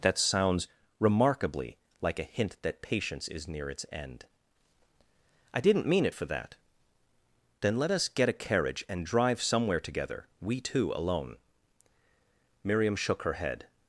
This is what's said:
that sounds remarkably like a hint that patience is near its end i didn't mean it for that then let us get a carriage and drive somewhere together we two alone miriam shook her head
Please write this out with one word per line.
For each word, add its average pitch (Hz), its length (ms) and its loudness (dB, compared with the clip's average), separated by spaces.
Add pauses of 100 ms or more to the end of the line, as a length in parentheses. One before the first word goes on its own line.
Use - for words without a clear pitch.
that 92 160 4
sounds 95 500 2 (320)
remarkably 104 760 2 (240)
like 85 180 -2
a 80 40 -4
hint - 380 -4
that - 200 -6
patience - 460 -6
is 78 200 -10
near 73 220 -8
its - 220 -10
end 65 340 -12 (1300)
i - 80 0
didn't 196 260 4
mean 170 180 2
it 85 100 0
for - 120 -6
that 69 300 -6 (1040)
then 104 160 2
let 147 140 0
us 135 180 0
get 123 200 2
a 110 40 -2
carriage 76 560 0
and 90 160 -4
drive 117 360 2
somewhere 113 380 2
together - 480 -6 (140)
we 117 180 -2
two 113 320 0
alone 80 460 -2 (1300)
miriam 107 320 2
shook - 280 -2
her 80 100 0
head 69 340 -6 (220)